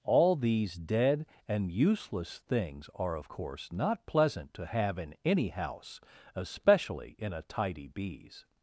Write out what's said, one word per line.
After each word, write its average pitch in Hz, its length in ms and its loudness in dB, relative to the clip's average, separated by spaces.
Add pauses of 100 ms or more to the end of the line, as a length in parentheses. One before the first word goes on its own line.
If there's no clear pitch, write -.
All 165 320 6
these 113 380 2
dead 117 540 0 (200)
and 104 240 0
useless 104 680 0
things 78 560 -4
are, 90 200 -2
of 78 140 -8
course, 73 460 -8
not 156 340 -2
pleasant 151 460 0
to 87 140 -8
have 101 300 0
in 80 180 -8 (100)
any 165 240 2
house, - 500 -8 (360)
especially 92 840 2
in 104 140 -6
a 80 100 -8
tidy 82 460 -4
Bee's. - 560 -10 (180)